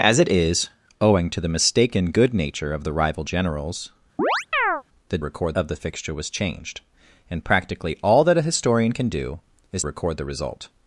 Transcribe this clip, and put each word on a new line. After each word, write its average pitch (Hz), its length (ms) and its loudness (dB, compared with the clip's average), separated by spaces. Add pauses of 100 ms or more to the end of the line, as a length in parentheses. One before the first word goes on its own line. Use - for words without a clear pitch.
As 113 140 6
it 127 120 4
is, 87 380 2 (320)
owing 98 300 4
to - 100 -4
the 85 80 -4
mistaken 90 600 2
good 123 240 4
nature 76 400 -2
of 76 100 -6
the 78 80 -4
rival 78 320 0
generals, 80 680 -4 (1160)
the - 100 -2
record - 360 -4
of 87 140 -2
the 78 80 -4
fixture - 360 -8
was 76 160 -8
changed, - 520 -6 (500)
and 85 140 -6
practically - 580 0
all 120 220 6
that 170 120 4
a 160 60 2
historian 117 480 0
can 127 180 -2
do 71 320 -4 (320)
is 95 120 -4
record 73 360 -4
the 76 60 -6
result. 69 440 -8 (180)